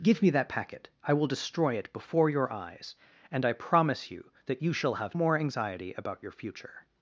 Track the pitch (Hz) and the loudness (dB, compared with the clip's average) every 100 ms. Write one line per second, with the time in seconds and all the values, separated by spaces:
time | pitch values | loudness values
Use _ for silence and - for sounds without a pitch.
0 | 180 226 190 139 127 120 98 - - _ | 4 6 6 4 0 -4 -6 -12 -18 _
1 | - 147 147 131 - - 151 113 - 110 | 0 2 2 -2 -4 0 0 0 -6 -14
2 | - 165 156 143 127 107 87 - - - | -2 2 4 2 -2 -4 -10 -12 -18 -18
3 | _ _ - 135 123 117 - 170 160 127 | _ _ -6 0 0 -2 4 4 4 0
4 | - 87 - _ - 131 165 - 143 107 | -6 -14 -16 _ -6 -2 -2 0 0 0
5 | 104 170 165 156 147 123 107 92 92 - | -4 0 2 2 0 -2 -4 -4 -8 -8
6 | 104 95 101 - 107 - - - _ _ | -8 -8 -12 -10 -12 -10 -16 -18 _ _